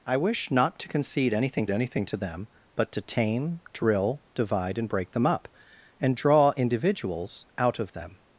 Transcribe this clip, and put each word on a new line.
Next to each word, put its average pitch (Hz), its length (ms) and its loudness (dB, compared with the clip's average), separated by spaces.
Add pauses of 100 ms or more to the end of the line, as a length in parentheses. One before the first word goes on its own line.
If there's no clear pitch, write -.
I 127 120 0
wish 196 320 -2
not 131 300 2
to - 80 -12
concede 135 460 0
anything 117 360 0
anything 107 360 -2
to - 100 -4
them, 95 320 -8 (260)
but - 180 -2
to 104 100 -4
tame, 123 580 -2 (140)
drill, 110 500 0 (100)
divide 101 440 -2
and 113 100 -4
break 95 240 -4
them 120 140 2
up 160 220 -2 (520)
and 131 160 2
draw 143 400 6
individuals 120 880 -2 (140)
out 123 200 0
of 104 140 -6
them. 87 280 -14 (200)